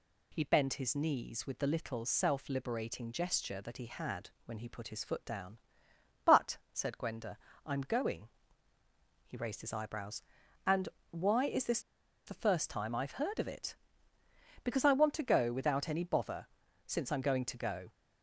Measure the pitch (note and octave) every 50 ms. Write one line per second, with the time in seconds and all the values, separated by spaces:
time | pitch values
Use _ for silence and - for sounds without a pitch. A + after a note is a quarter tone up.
0 | _ _ _ _ _ _ - - D3+ - - D#3 C3+ C3+ - - C3 - - C#3+
1 | D3+ D#3+ C#3+ B2 A#2 B2 A#2+ - - - C3 - C#3+ C#3 D#3 D#3+ - - C3+ A#2
2 | A#2 - - - - E3 C#3+ C3+ - - C3+ C3 - B2+ A#2 A2+ A2+ A2+ - -
3 | A#2+ A#2 A#2 - F3 F3 - - - - G2 F#2+ G2+ A#2+ A#2+ - B2 A2+ - -
4 | E3 C#3 G2+ F2+ - - _ _ _ - A2+ A2 A#2 A#2 - - A#2 - A2+ -
5 | - - - - _ - A2 G2+ F#2 F#2 A2 - _ _ _ _ _ _ - _
6 | _ _ _ _ _ F4 D#4 - - - - - _ _ _ - - B2+ - _
7 | - A#2 A2+ A2+ A2 G#2 - - - - - - _ - C#3+ C#3 C#3 - A3 B3
8 | C#4 F#3 G2 D#2+ G2+ - _ _ _ _ _ _ _ _ _ _ _ _ _ _
9 | _ _ _ _ _ _ - A#2 B2 A2+ G#2 - - - - A2 A2 - - G#2+
10 | G2 G#2 - - - _ - - - - - _ _ F#3+ F#3+ F#3+ F#3 G3 _ _
11 | _ _ - E3 F3 G3+ G#3+ B3 C#4 C#4+ - C#4 - - A#3+ - - _ _ _
12 | _ _ _ _ _ - F3+ - - A3 F3+ - - - - A2 G#2 A2+ A#2+ A#2+
13 | C3+ - - - C#4+ G4 G#4+ - D#3 F#2+ D2+ - - - - _ _ _ _ _
14 | _ _ _ _ _ _ _ - - - - - _ B3 - C#4 - D4 C4+ C4
15 | D4+ D4 - - C4 - G3+ C#3+ A#2+ A#2+ A#2+ C3 B2+ D3+ C#3 C#3 - E3+ D3+ D#3+
16 | F3 - - C3+ A2 - G2 E2+ G#2+ _ - _ _ _ _ _ _ - - F3
17 | C3+ - D3+ C3+ B2+ C#3+ C3+ C3 B2+ - - B2 - G#2+ F#2 F#2 F#2 A2 _ _
18 | _ _ _ _